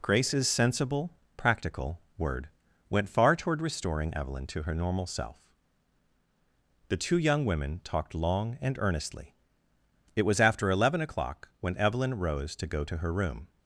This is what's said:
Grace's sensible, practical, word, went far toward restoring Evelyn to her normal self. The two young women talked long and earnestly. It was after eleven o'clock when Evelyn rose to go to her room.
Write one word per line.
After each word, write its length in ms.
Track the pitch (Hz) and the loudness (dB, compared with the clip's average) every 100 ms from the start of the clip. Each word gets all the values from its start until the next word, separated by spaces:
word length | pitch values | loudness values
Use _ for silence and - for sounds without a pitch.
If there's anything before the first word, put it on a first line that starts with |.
Grace's 460 | - 104 127 139 127 | 4 2 4 0 0
sensible, 640 | - 120 - 131 143 170 - _ - | 4 2 2 -2 -2 -6 -12 _ 0
practical, 600 | 120 110 82 - 67 82 _ - | 2 2 -2 -4 -6 -8 _ -4
word, 320 | 80 64 69 _ _ _ _ | -2 -2 -8 _ _ _ _
went 180 | 101 104 | -2 0
far 280 | - 120 | 4 6
toward 260 | 165 180 156 | 4 0 -2
restoring 520 | 160 - 90 76 78 | -4 -4 -2 0 -2
Evelyn 320 | 76 67 67 67 | -4 -4 -6 -6
to 160 | - | -6
her 100 | 78 | -4
normal 320 | 80 87 92 | -2 0 -2
self. 320 | 90 - 58 - _ _ _ _ _ _ _ _ _ _ _ _ _ _ _ | -4 -6 -8 -12 _ _ _ _ _ _ _ _ _ _ _ _ _ _ _
The 80 | 92 | -4
two 220 | - 175 | 0 2
young 260 | 156 147 | 4 2
women 360 | 127 80 71 80 | 2 0 -2 -6
talked 320 | - 82 - | -4 -4 -2
long 420 | 80 82 95 113 123 | -2 0 0 -2 -4
and 180 | 135 131 | -4 0
earnestly. 560 | 101 80 - - - _ _ _ _ _ _ _ _ | 0 0 -4 -12 -18 _ _ _ _ _ _ _ _
It 80 | - | 0
was 160 | 101 101 | 2 6
after 320 | 113 110 98 | 4 4 0
eleven 300 | 95 123 165 | 4 2 2
o'clock 480 | 156 - 64 - - _ | -4 -4 -6 -8 -18 _
when 180 | 90 95 | -4 2
Evelyn 380 | 104 120 131 | 0 2 -2
rose 400 | 120 85 73 73 - | 0 -2 -2 -4 -6
to 100 | 80 | -4
go 160 | 78 | -4
to 140 | 73 82 | -4 -4
her 160 | 85 | -2
room. 340 | 87 92 - - _ | 0 -2 -4 -14 _